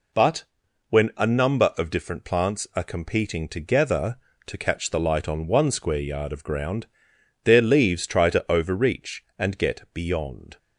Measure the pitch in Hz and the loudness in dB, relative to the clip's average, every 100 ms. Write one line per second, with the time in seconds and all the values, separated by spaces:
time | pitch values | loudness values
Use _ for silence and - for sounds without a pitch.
0 | _ 110 131 160 _ _ _ _ _ 110 | _ 2 2 2 _ _ _ _ _ 4
1 | 110 - 110 123 131 139 98 - 82 85 | 4 0 0 2 2 4 2 2 -4 -4
2 | - 85 - 90 92 107 - - - 87 | -6 -12 -4 -2 0 -4 -6 -8 -6 -8
3 | 82 110 107 85 80 82 76 127 151 80 | -4 -4 -4 -6 -8 -10 0 0 2 0
4 | 90 123 _ _ - - - - - 82 | -2 -6 _ _ -16 -8 -6 -4 -4 -2
5 | 82 78 78 78 80 120 156 - - 73 | 0 -2 -2 -6 0 2 2 -2 -4 -4
6 | 71 71 73 73 - 73 76 107 - _ | -4 -6 -8 -8 -6 -6 -4 -6 -10 _
7 | _ _ _ _ - 120 113 147 107 85 | _ _ _ _ 4 6 6 4 4 0
8 | - 95 85 98 - 85 82 95 127 - | -2 2 4 2 2 0 0 0 0 -2
9 | - - _ - 98 92 76 - - 82 | -12 -16 _ -6 -6 -2 -4 -4 -12 -8
10 | 85 85 71 60 - - _ | -4 -4 -4 -12 -18 -20 _